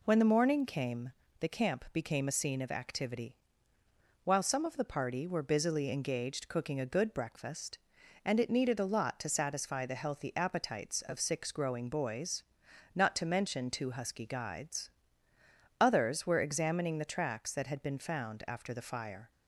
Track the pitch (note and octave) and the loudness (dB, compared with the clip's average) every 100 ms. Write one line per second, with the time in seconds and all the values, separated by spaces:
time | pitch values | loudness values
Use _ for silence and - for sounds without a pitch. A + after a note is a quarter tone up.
0 | - A3 A3 A3 B3+ D4 C4 D#3+ B2 A#2+ | 6 6 8 8 6 4 0 -2 -2 -2
1 | B2 - _ _ E3 - A3 B2+ - E3+ | -6 -12 _ _ -4 0 0 0 -4 -4
2 | - D3 C#3 - D3+ C3 B2+ C#3+ B2+ - | 0 0 2 0 0 -2 -2 -6 -6 -6
3 | B2+ A#2+ A#2 - _ _ _ _ _ _ | -6 -6 -8 -12 _ _ _ _ _ _
4 | _ _ - F#3+ F3+ C4+ D#4+ - A#3 D3 | _ _ 4 4 4 2 0 -2 -2 0
5 | B2+ B2+ E3+ F3 C#3 D3+ E3 D#3 C#3 C#3 | 0 -2 -2 -2 4 4 4 2 0 0
6 | C3+ B2+ B2+ - - E3+ - C#3 B2+ F3+ | 0 0 -2 -6 -2 -2 0 -2 0 2
7 | A3 C#3+ A2+ - A#2+ D#3 - - _ _ | 0 -2 -6 -8 -10 -10 -12 -14 _ _
8 | - - - A3 A#3 A#3+ B3+ G#3 F#3+ G#3+ | -20 -6 2 2 4 4 4 2 2 2
9 | C3+ - D3+ - C#3+ C#3+ - C3+ B2+ C3 | 0 -2 -2 0 0 -2 -4 -4 -4 -4
10 | D#3 C#3+ C3+ - F3+ E3+ - G#2+ - - | -4 -4 -4 -2 -2 -2 -4 -8 -6 -6
11 | - D#3+ - D#3+ - - C3+ A#2+ A#2+ D#3 | -6 -4 -2 -2 -4 -2 -2 -2 -2 -2
12 | B2+ A2+ F3 - _ _ - - - F3 | -2 -2 -6 -6 _ _ -20 -20 -8 2
13 | G3 - E3 F#3 G3+ C#3 B2 - C3 B2+ | 2 2 0 0 0 -2 -4 -4 -4 -4
14 | A#2 - A2 C3 A2 F2 D3 - - _ | -8 -8 -8 -6 -6 -8 -8 -8 -10 _
15 | _ _ _ _ - _ _ _ A#3+ G3+ | _ _ _ _ -20 _ _ _ 6 6
16 | A#2 D#3 - E3 D3+ D3 D#3+ E3+ E3+ D#3 | 4 0 0 2 2 0 0 0 -2 -2
17 | D3+ - D#3 A2+ - - C3 D3 D3 C#3 | -4 -4 -4 -4 -6 -4 -4 -4 -4 -4
18 | - D#3 A2+ G#2+ - A#2 - A#2 - A#2+ | -4 -4 -4 -8 -8 -8 -8 -8 -6 -8
19 | A2 F#2+ A2+ _ | -8 -12 -16 _